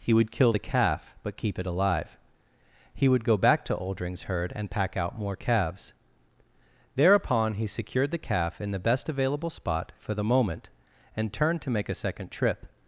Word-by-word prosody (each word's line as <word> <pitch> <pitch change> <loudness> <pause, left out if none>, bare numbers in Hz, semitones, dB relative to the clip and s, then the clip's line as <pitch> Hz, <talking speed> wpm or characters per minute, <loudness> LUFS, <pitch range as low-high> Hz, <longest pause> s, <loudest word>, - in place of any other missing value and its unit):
He 115 - +2
would 115 0 +4
kill 125 -2 +5
the 105 -2 +3
calf, - - 0
but - - -6
keep 105 -4 -3
it 90 - -3
alive. 90 -1 -1 0.8
He 135 - +3
would 125 -3 +3
go 110 -2 +5
back - - +4
to - - -1
Oldring's 90 -1 -5
herd 90 -1 -3
and 105 -2 -5
pack 100 -2 -2
out 90 +7 -2
more 100 -2 -4
calves. 100 -6 -1 1.0
Thereupon 130 - +5
he 110 +1 -2
secured 125 +6 -1
the 170 - -2
calf 85 - -2
in 100 -1 -3
the 95 - -2
best 120 - +1
available 145 +3 -1
spot 80 - -3
for 105 - -5
the 105 0 -2
moment 120 -2 +1 0.5
and 110 -1 -2
turned 160 +5 +1
to 135 - -4
make 105 -3 -1
a - - -1
second - - -4
trip. - - -1
110 Hz, 190 wpm, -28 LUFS, 95-130 Hz, 1.0 s, kill